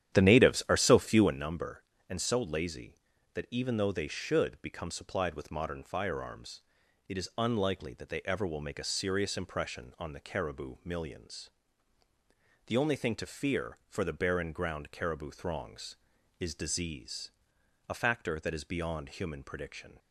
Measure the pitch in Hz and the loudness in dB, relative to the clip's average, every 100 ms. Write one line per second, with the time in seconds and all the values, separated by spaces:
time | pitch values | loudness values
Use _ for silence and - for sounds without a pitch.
0 | _ - 95 123 87 - - 85 - 120 | _ 8 10 12 10 6 2 2 8 8
1 | - 110 95 67 73 82 - - _ _ | 8 6 6 4 -4 -4 -8 -10 _ _
2 | _ 90 - 123 113 76 87 80 57 - | _ -6 0 0 0 -2 -2 -6 -14 -20
3 | _ _ _ - - 120 127 113 101 87 | _ _ _ -10 -4 -4 0 2 2 0
4 | 73 - - 156 78 60 78 - 87 - | -4 -6 0 2 2 -2 -12 -8 -8 -8
5 | - 101 87 73 - 76 76 69 - 90 | -4 -2 -2 -2 -8 -4 -4 -6 -6 -4
6 | 98 71 64 57 57 - _ _ _ _ | -2 -4 -6 -12 -16 -18 _ _ _ _
7 | - 95 87 - 117 113 95 92 69 62 | -8 -6 -6 -2 0 2 2 0 -6 -12
8 | 73 80 - 95 95 76 73 69 - - | -6 -6 -2 -2 0 -2 -4 -6 -4 -2
9 | 98 95 98 - 90 90 80 - 60 - | 0 0 0 -2 -4 -4 -4 -6 -14 -10
10 | 82 69 - 104 80 69 67 62 85 87 | -10 -10 -4 -2 -2 -6 -10 -10 -6 -4
11 | 78 58 - - - _ _ _ _ _ | -6 -10 -14 -16 -16 _ _ _ _ _
12 | _ _ _ _ _ _ - 113 156 135 | _ _ _ _ _ _ -2 0 2 0
13 | 120 107 - - 143 107 58 - _ - | -2 -2 -8 -4 0 0 -2 -12 _ -2
14 | 87 76 90 90 82 78 87 76 73 - | -2 0 2 2 -2 -4 -4 -4 -10 -6
15 | 87 78 71 - 90 76 62 - - - | -4 -4 -8 -8 -6 -6 -8 -14 -16 -16
16 | _ _ _ _ 87 - 80 - 85 69 | _ _ _ _ -8 -4 -4 -2 -4 -6
17 | 57 - - _ _ _ _ _ - 95 | -10 -12 -12 _ _ _ _ _ -10 -2
18 | 120 120 - 80 85 78 76 85 82 80 | 0 0 -2 -2 -2 -4 -4 -2 -2 -4
19 | 71 - 92 71 - 76 71 - - 82 | -8 -6 -6 -6 -10 -10 -10 -12 -16 -20
20 | _ | _